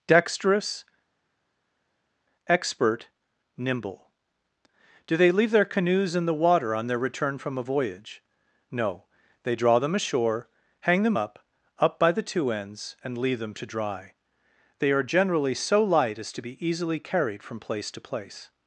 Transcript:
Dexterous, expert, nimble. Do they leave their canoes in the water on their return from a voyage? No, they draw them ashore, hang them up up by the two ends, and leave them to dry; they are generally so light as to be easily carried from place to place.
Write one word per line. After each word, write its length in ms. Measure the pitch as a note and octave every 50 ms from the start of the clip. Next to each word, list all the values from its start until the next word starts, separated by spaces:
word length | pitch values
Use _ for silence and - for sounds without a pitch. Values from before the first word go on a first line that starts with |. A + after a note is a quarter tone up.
| _
Dexterous, 760 | - D#3+ E3+ E3+ - - - - F#3+ G3 G#3 G3+ - - - - _ _ _ _ _ _ _ _ _ _ _ _ _ _ _ _ _ _ _ _ _ _ _ _ _ _ _ _ _ _ _ _
expert, 600 | - F3 F3 - - - _ C3 A2 A2 A2+ - _ _ _ _ _ _ _ _ _ _
nimble. 520 | - B2 C3 B2+ B2 G#2 G2 F#2 - _ _ _ _ _ _ _ _ _ _ _ _ _ _ _ _ _ _ _ _ _
Do 100 | - D#3+
they 140 | D#3+ F3+ F3
leave 200 | F3 G3 A#3 A3
their 140 | A3+ G#3+ G3+
canoes 500 | - - G3+ F3+ F3 F#3 F#3+ G3 F3 D#3+
in 100 | F3+ E3+
the 80 | E3 D#3+
water 420 | D3+ E3 E3+ F3 E3+ C3+ A2 A2
on 120 | A2 A2+
their 120 | A#2+ B2 A#2+
return 380 | B2+ C3 - - D3+ C#3 C#3
from 200 | C3 - D3+ C3+
a 60 | C3 A#2+
voyage? 580 | B2+ C3+ C#3+ C3 G#2+ F2+ F#2+ G#2+ - - - _ _ _ _ _ _ _ _ _ _
No, 320 | - A#2+ A2+ G2+ F2+ F2+ _ _ _ _ _ _ _ _ _
they 120 | B2+ A#2+
draw 240 | A2 A#2+ A#2 A#2 A#2+
them 160 | C3 D3 F3
ashore, 520 | G3+ - - - B2+ A#2 A2+ A2 A#2 - _ _ _ _ _ _ _
hang 220 | - F3 F3 F#3+ G#3
them 140 | A#3 G#3
up 240 | A2+ G#2+ G#2+ _ - _ _ _ _ _ _ _ -
up 200 | D#3 E3+ - _
by 140 | E3+ E3
the 100 | F3 A3
two 300 | G#3+ - - F#3 D3 B2
ends, 420 | A2 G#2 G2+ G2+ G#2 G#2+ - - - _
and 160 | - B2+ B2 A#2
leave 220 | B2+ C3 C3 A2+
them 120 | A2+ G#2+ G#2
to 100 | - B2+
dry; 500 | A2 A2 A2 G#2+ G#2 G2 F#2 F#2+ G2 _ _ _ _ _ _ _ _ _ _ _ _ _ _
they 120 | D3+ C#3
are 120 | C#3 C#3
generally 520 | C3+ A#2 - F3 G3 F#3+ F3 D#3 C#3 C3+ B2
so 260 | - - - G#3 G#3
light 380 | A3 G3+ E3+ D#3 C3+ A2+ G#2+ A2
as 140 | G#2 -
to 80 | - -
be 160 | A2+ B2 C3 _
easily 400 | E3+ E3 E3+ D#3+ E3+ E3 E3 D3+
carried 420 | - - - F3+ D#3 A#2 G2+ G#2
from 200 | - - A#2 A2
place 280 | - - A2+ G#2+ G2 -
to 120 | - A2+
place. 500 | - - C3+ A2+ G2 F#2+ - - - _ _ _ _